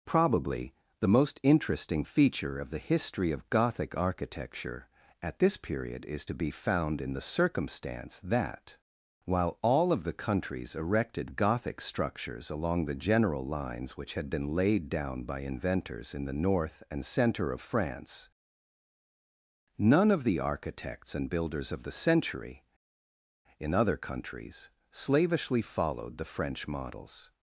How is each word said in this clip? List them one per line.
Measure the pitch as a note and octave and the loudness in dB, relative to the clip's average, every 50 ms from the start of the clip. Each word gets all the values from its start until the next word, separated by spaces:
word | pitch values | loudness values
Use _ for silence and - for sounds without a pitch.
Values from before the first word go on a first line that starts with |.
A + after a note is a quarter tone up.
| _ | _
Probably, | - - E3 E3 D#3 A#2 E2+ C2+ C#2+ C2 B1 B1 C2 _ _ _ _ _ _ | 2 4 4 6 6 4 4 2 0 -2 -2 -4 -8 _ _ _ _ _ _
the | - | 4
most | G2 G#2 B2+ D3 D3 - - - | 6 6 6 6 4 -2 2 6
interesting | C3+ D3+ D3+ - - F#2+ - - - F2 D#2 D2 | 6 6 6 6 2 -2 -2 0 0 0 0 0
feature | - - D3+ D3 C3 - - D#2+ C#2+ C#2 C#2 | 2 4 6 6 6 4 0 -4 -4 -4 -4
of | C#2+ B1+ | -6 -4
the | D2 D2+ | -6 -8
history | - - D#3+ E3 - - - - F#2 E2 | 0 0 0 0 0 -4 -2 0 0 0
of | D2+ C2+ - _ | 0 -2 -4 _
Gothic | - A2 A#2 A#2+ - - D#2 C#2+ - | 2 2 2 2 0 -4 -6 -4 0
architecture, | - F2+ F#2 F2+ - D2 - - E2 C2 - - - - C2+ A#1+ B1 - _ _ _ _ - _ _ | 0 0 0 0 -2 -6 -6 -6 -8 -8 -8 -10 -8 -8 -8 -8 -8 -12 _ _ _ _ -20 _ _
at | - E2 - _ | -8 -8 0 _
this | F3+ G3 - - | 2 2 2 0
period, | - - D#2 C2+ B1+ A#1+ A#1+ B1+ - | -6 -4 -4 -4 -4 -6 -8 -8 -8
is | - D2+ D2 - | -8 -8 -8 -6
to | - D#2 | -6 -4
be | - E2+ D2 | -2 -2 -2
found | - - - A#2 G2 F2 D#2+ D#2 D#2 C#2+ | -2 -2 -2 0 2 2 2 0 -2 -2
in | C2+ C2+ C2+ | -2 -4 -4
the | C2+ | -4
circumstance | - - - - F3 F3 - - D2 C2 - - - C#2+ B1 A#1+ B1 - - - - | -4 -4 0 0 0 0 0 -4 -4 -4 -6 -8 -8 -8 -8 -8 -10 -12 -14 -14 -4
that, | F2+ G#2+ B2 F2+ A#1+ - - _ - - _ _ _ _ _ _ _ _ _ _ | 0 0 0 0 -2 -6 -10 _ -20 -20 _ _ _ _ _ _ _ _ _ _
while | F2+ F#2 F2+ F2 E2+ - _ | 0 2 2 2 0 0 _
all | - A2+ B2+ D3 F3 F3+ | 2 4 4 4 4 2
of | E3 G#2 D2+ | 2 0 0
the | E2 D2+ | -4 -6
countries | - - - G2+ F#2+ - - C#2+ B1+ B1 A#1+ - | -4 -2 0 0 0 0 -2 -8 -8 -8 -6 -6
erected | D#2 D#2+ E2+ G#2 A2 A#2 - - - C2+ C2 C#2 | -4 -2 2 2 2 0 0 -4 -6 -6 -6 -2
Gothic | - G#2 G2+ A#2 A#2 - - - - | 2 2 2 2 0 -2 -6 -8 -6
structures | - - - - D#2+ C#2+ - - - - A#1+ A#1 B1 - | -10 -6 -2 -2 -2 -2 -2 -8 -10 -8 -8 -10 -8 -6
along | D#2 D#2 D#2+ E2+ E2+ F2 D#2+ | -4 -2 0 2 2 2 2
the | C#2+ C#2+ | 0 -2
general | C#2 D#2 F#2+ G#2+ A#2 A2+ F#2+ D2+ C2+ C2 | -2 2 4 4 6 4 4 2 -2 -2
lines | C2+ D2+ D2 C#2 B1 A#1+ A#1 C2 C2 - | -4 -4 -4 -4 -4 -6 -6 -8 -8 -8
which | - C#2+ - - | -10 -10 -6 -6
had | - D2+ C#2 | -6 -4 -2
been | - D2 C#2+ D2 | -2 -2 -2 0
laid | D#2 F2+ F#2 G2+ A2 G2 D2+ C#2 | 0 2 4 4 2 2 0 -2
down | E2+ D#2 C#2+ C2+ C2 B1+ B1 | -2 -2 -2 -2 -4 -6 -6
by | B1+ C#2 C2+ | -6 -6 -6
inventors | C#2 C2+ C2+ B1 - F2+ F#2+ F#2 - - B1+ A1+ A#1 - - | -4 -6 -6 -2 0 2 2 0 0 -4 -10 -10 -10 -8 -6
in | C#2+ C#2 | -6 -4
the | C2+ C2+ | -4 -2
North | D2+ E2 F#2+ G2 F2 D#2+ D#2 - - - _ | 0 2 2 2 2 0 -2 -6 -14 -14 _
and | D2+ C#2+ C2+ | -8 -6 -4
Center | - - C#3 A#2+ A#2+ - - F#2 C#2 | -2 0 2 2 2 2 2 -2 -2
of | B1+ B1+ | -2 -6
France, | - - - A2+ F2+ C#2+ A#1+ - - - - - - - _ _ _ _ _ _ _ _ _ _ _ _ _ _ _ _ _ _ _ _ _ _ _ _ _ _ _ _ _ - | -6 -2 0 0 0 0 -4 -8 -10 -12 -12 -14 -14 -16 _ _ _ _ _ _ _ _ _ _ _ _ _ _ _ _ _ _ _ _ _ _ _ _ _ _ _ _ _ 4
none | G#2 A2 C#3 E3+ G#3 G#3+ | 6 8 8 8 8 6
of | G3+ D#3+ B2 | 4 4 4
the | A#2 F2+ C#2 | 2 2 2
architects | C2 C#2+ D2 - - E2+ - - - C2 A1+ - - - - | 0 -2 -2 -2 -6 -8 -8 -6 -8 -8 -10 -10 -10 -6 -4
and | D2+ C#2 C2 | -4 -2 0
builders | F2 E2 E2 D#2+ D2+ D2+ C2+ - | 0 -2 0 0 -2 -4 -4 -4
of | E2+ C2 B1 | -6 -6 -6
the | C#2+ | -8
century, | - - - E3 E3 E3 - - - C2+ A1+ A#1+ C2 - _ _ _ _ _ _ _ _ _ _ _ _ _ _ _ _ _ _ _ _ | -6 0 2 4 4 4 2 0 -6 -6 -10 -10 -14 -16 _ _ _ _ _ _ _ _ _ _ _ _ _ _ _ _ _ _ _ _
in | C#2+ D2 E2 | -2 0 2
other | G2 A#2 G2 D2+ | 2 4 2 0
countries, | C#2 - - C2 B1+ - - - A#1+ A1 G#1+ - - - - _ _ _ _ | -2 -4 -6 -6 -6 -8 -8 -10 -10 -12 -12 -14 -14 -16 -18 _ _ _ _
slavishly | - - - - C3+ D3 F3 E3+ E3+ D3 - - C3 A#2+ | -10 -8 0 2 4 4 4 2 0 -2 0 0 0 0
followed | G#2+ - - - E2+ D#2 C2+ A#1 A1+ A#1+ B1 | 0 0 -2 0 0 0 0 -4 -8 -10 -8
the | C2 D#2 | -8 -8
French | - - - E2 C#2+ C2 - - | -6 -4 -4 -2 -2 -4 -6 -6
models. | - C#2+ C#2 C2 B1 A#1 G#1+ - - - - - - _ _ _ | -6 -6 -6 -6 -8 -10 -12 -14 -14 -14 -16 -16 -18 _ _ _